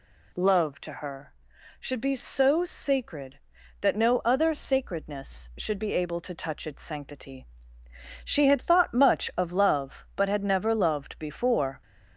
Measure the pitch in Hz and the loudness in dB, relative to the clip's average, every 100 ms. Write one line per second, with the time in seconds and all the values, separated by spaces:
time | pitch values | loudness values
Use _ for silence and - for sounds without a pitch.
0 | _ - _ - 190 185 156 139 - 139 | _ -20 _ -2 2 4 2 -4 -12 -8
1 | 143 135 143 _ - - - - - 254 | -8 -10 -14 _ -20 -20 -20 -12 -6 -2
2 | 269 262 - - 269 320 349 - - 269 | 0 0 0 2 4 2 0 0 2 0
3 | - 151 131 - _ - - - 202 196 | -2 -12 -12 -16 _ -20 -20 -2 -2 2
4 | 226 247 233 254 320 294 - 269 - 165 | 2 2 2 2 2 2 2 2 0 -8
5 | - 139 135 - - - - 202 214 165 | -6 -8 -2 -2 -2 -6 -4 -2 -2 -2
6 | 175 170 - 170 170 151 156 143 - 147 | -2 -4 -6 -6 -6 -6 -8 -6 -6 -6
7 | 139 147 - 131 - - - - - - | -8 -14 -12 -14 -16 -20 -20 -20 -20 -20
8 | - - - - 285 285 - 349 339 240 | -18 -14 -2 4 4 4 4 2 4 4
9 | 269 170 - - 170 180 202 147 135 - | 4 4 -2 -2 -2 2 2 2 -2 -12
10 | - - 196 202 196 190 220 226 175 151 | -12 -2 0 0 0 0 2 2 2 0
11 | 139 - 151 - 247 214 135 135 _ - | -6 -10 -10 -2 0 2 0 -4 _ -20
12 | - | -20